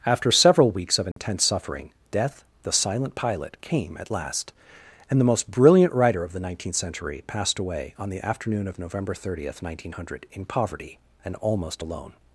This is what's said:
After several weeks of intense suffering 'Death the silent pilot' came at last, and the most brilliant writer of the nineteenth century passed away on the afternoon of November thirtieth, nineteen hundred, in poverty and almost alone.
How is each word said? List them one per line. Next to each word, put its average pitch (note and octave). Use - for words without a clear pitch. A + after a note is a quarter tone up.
After A#2+
several D#3+
weeks F#2
of F#2+
intense F#2+
suffering D#2
'Death A#2
the F2
silent A#2+
pilot' F2+
came F2
at -
last, E2+
and C3
the B2
most A#2
brilliant E3+
writer A#2+
of F2
the F#2
nineteenth F2+
century D#2+
passed -
away E2+
on G2+
the F#2+
afternoon G#2
of F#2
November G2
thirtieth, D#2+
nineteen E2
hundred, D#2+
in F#2+
poverty -
and F#2
almost G2
alone. D#2+